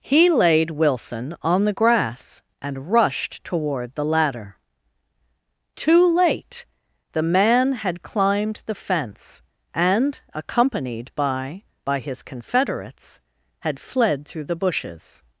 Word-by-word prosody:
He 320 +6 +6
laid 165 - +4
Wilson 140 -2 -1
on 180 +5 +3
the 210 - +1
grass 220 - +1 0.2
and 140 +4 -8
rushed 230 -2 +2
toward 140 -7 -3
the 150 +1 -3
ladder. 140 -10 -1 1.2
Too 340 +3 +5
late, 365 +8 0 0.5
the 160 - 0
man 220 +11 +4
had 185 -8 -4
climbed 205 +1 0
the 215 - -4
fence 165 - -5 0.3
and, 205 +11 +2
accompanied 150 - -1
by 140 +5 -3 0.2
by 140 0 0
his 130 -2 -7
confederates, 200 - -3 0.4
had - - -4
fled 205 - 0
through 155 -1 -8
the 170 - -3
bushes. 165 - -4
170 Hz, 115 wpm, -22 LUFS, 140-225 Hz, 1.2 s, He